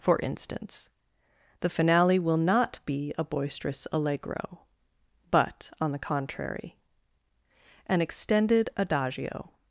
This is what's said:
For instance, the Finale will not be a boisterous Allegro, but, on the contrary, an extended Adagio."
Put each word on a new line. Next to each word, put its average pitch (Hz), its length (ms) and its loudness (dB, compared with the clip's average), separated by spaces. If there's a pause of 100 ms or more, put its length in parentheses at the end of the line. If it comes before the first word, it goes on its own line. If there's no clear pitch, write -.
For 180 220 4
instance, - 640 -8 (680)
the 180 100 0
Finale 175 480 4
will 165 180 2
not 185 520 2
be 143 320 -4
a 165 40 -2
boisterous 143 680 -4
Allegro, 151 720 -4 (680)
but, - 400 2 (100)
on 156 120 0
the 143 80 -4
contrary, - 760 -6 (1080)
an 180 160 2
extended 220 760 2
Adagio." 135 760 -2 (180)